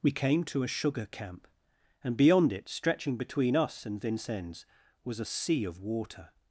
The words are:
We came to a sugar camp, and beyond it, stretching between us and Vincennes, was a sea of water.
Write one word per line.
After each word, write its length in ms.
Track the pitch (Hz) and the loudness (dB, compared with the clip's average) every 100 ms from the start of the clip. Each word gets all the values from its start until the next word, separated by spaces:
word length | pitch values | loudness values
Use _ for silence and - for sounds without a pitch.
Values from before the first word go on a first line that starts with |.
We 80 | 143 | 2
came 320 | 139 135 156 | 2 2 2
to 180 | 170 139 | 2 -2
a 40 | 127 | -2
sugar 380 | - 151 131 | 0 -2 -2
camp, 420 | 107 - 101 90 _ _ _ _ _ _ | -8 -8 -10 -10 _ _ _ _ _ _
and 140 | 127 117 | -6 6
beyond 340 | 143 185 156 | 8 8 6
it, 160 | 98 - | 2 -6
stretching 500 | - 165 - 147 120 | -4 -2 -2 -4 -4
between 380 | 131 - 123 | -2 0 2
us 300 | 147 151 - | 2 2 -4
and 160 | 107 104 | -8 -4
Vincennes, 640 | 113 110 - 107 87 82 - _ _ _ | -4 -4 -4 -6 -6 -12 -18 _ _ _
was 160 | 123 110 | -10 -8
a 60 | |
sea 380 | 110 - - 156 | -6 -6 -2 0
of 160 | 98 87 | 0 -6
water. 520 | 98 113 107 - 78 _ _ | -6 -4 -6 -12 -18 _ _